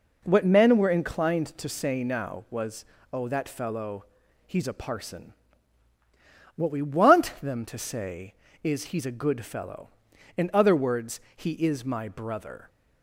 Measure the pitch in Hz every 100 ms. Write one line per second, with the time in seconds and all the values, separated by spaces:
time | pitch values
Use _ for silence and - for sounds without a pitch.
0 | _ _ - 202 185 196 233 233 196 175
1 | 156 - 160 170 147 - 147 - 147 131
2 | 123 123 95 92 98 117 110 107 - _
3 | _ 131 120 139 127 - 120 110 107 101
4 | _ _ _ _ _ 185 131 104 - 113
5 | - 85 87 _ _ _ _ _ _ _
6 | _ _ _ _ - - 160 143 147 147
7 | 226 349 - - 139 120 113 113 - 127
8 | 95 87 95 _ _ _ 160 143 - 175
9 | 135 120 147 127 104 113 95 - - _
10 | _ _ - - 175 202 208 165 131 120
11 | 113 - - _ 170 - 160 139 127 120
12 | 110 95 113 107 73 62 - _ _ _